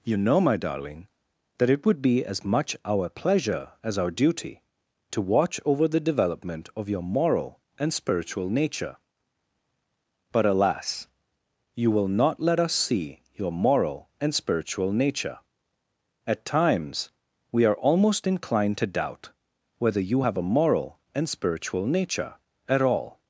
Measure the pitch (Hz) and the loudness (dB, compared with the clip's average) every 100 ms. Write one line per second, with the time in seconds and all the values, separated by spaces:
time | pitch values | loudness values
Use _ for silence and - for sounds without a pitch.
0 | 117 104 101 160 170 101 80 69 71 78 | -2 0 2 4 2 0 -2 -6 -8 -12
1 | 92 _ _ _ _ - 123 143 214 160 | -18 _ _ _ _ 0 2 4 2 2
2 | 131 123 - 98 92 117 151 - - 104 | 2 2 0 -6 0 0 -2 -8 -2 0
3 | 87 - - 196 117 80 67 _ 113 98 | 0 -4 0 0 0 -4 -6 _ -6 -2
4 | 90 87 147 165 - - _ _ _ _ | -2 2 0 0 -10 -14 _ _ _ _
5 | _ - 95 117 175 - 147 143 156 160 | _ -4 2 2 2 -2 -2 2 2 2
6 | 156 139 90 82 87 80 82 - 101 98 | 0 0 0 -2 -8 -10 -10 -10 -4 -4
7 | 90 117 160 104 65 - _ _ 147 - | -2 0 0 0 -2 -12 _ _ -6 -4
8 | - 90 82 104 92 120 156 - 71 65 | -2 -4 -4 -6 -4 -2 -2 -4 -10 -10
9 | _ _ _ _ _ _ _ _ _ _ | _ _ _ _ _ _ _ _ _ _
10 | _ _ _ 117 104 95 98 80 - - | _ _ _ 2 4 4 4 2 -8 -10
11 | - _ _ _ _ _ _ - 117 107 | -14 _ _ _ _ _ _ 0 2 2
12 | 98 101 143 - 165 170 165 - - 107 | 2 2 2 2 0 2 0 -2 -2 -2
13 | 73 71 _ - 92 85 113 135 82 71 | -2 -12 _ -6 -4 0 2 2 0 -4
14 | - _ 147 147 - 82 - - 95 107 | -14 _ -4 -2 -2 -2 -2 -4 -2 0
15 | 139 - - 62 _ _ _ _ _ _ | 0 -2 -8 -10 _ _ _ _ _ _
16 | _ _ - 110 - 147 170 101 73 - | _ _ -4 -4 0 2 2 2 -2 -8
17 | - _ _ _ _ 120 113 104 127 175 | -12 _ _ _ _ 4 4 4 2 4
18 | 214 202 190 190 - 110 104 101 107 85 | 4 2 -2 -4 0 0 0 0 -2 -2
19 | 76 65 - _ _ _ _ _ 117 101 | -4 -8 -20 _ _ _ _ _ 0 0
20 | 92 127 135 92 87 123 160 95 69 - | 0 0 0 -2 0 2 2 2 -2 -14
21 | _ 139 156 - 90 82 - 95 104 180 | _ -6 -4 -2 -2 -2 -4 -4 0 0
22 | 180 - - - _ _ - 131 131 98 | -2 -4 -6 -10 _ _ -4 0 2 0
23 | 58 - | -4 -16